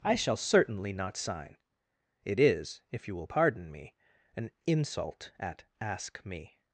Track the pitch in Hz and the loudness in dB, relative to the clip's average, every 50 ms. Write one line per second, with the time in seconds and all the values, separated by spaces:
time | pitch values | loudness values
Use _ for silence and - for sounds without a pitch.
0 | - - 233 233 - 135 110 - - - - 190 - - 110 95 95 101 98 95 | 2 2 0 2 2 0 0 0 2 6 6 6 6 6 -2 -6 -4 -4 -4 -4
1 | 95 92 - - - 117 92 80 71 - - _ _ _ _ _ _ _ _ _ | -4 -4 -6 -6 -6 -6 -6 -6 -8 -12 -18 _ _ _ _ _ _ _ _ _
2 | _ _ _ _ _ - 101 107 143 139 90 76 76 - - - _ _ - 123 | _ _ _ _ _ -2 4 6 6 6 6 2 -4 -10 -14 -16 _ _ -12 -10
3 | - - 95 85 78 - - 156 165 156 - - 87 78 76 73 71 - _ _ | -8 -8 -8 -8 -8 -2 2 4 4 4 2 0 -12 -12 -12 -14 -16 -18 _ _
4 | _ _ _ _ _ _ _ - 117 110 _ _ _ - 160 156 147 - - - | _ _ _ _ _ _ _ -8 -8 -8 _ _ _ 0 2 2 2 0 -2 -6
5 | 80 - - _ - - _ - 101 90 82 - - _ _ _ 113 107 98 87 | -6 -6 -8 _ -20 -20 _ -8 -8 -8 -8 -10 -20 _ _ _ -6 -6 -6 -6
6 | - - _ - _ 101 92 80 78 - _ _ _ _ | -8 -12 _ -14 _ -10 -10 -10 -12 -16 _ _ _ _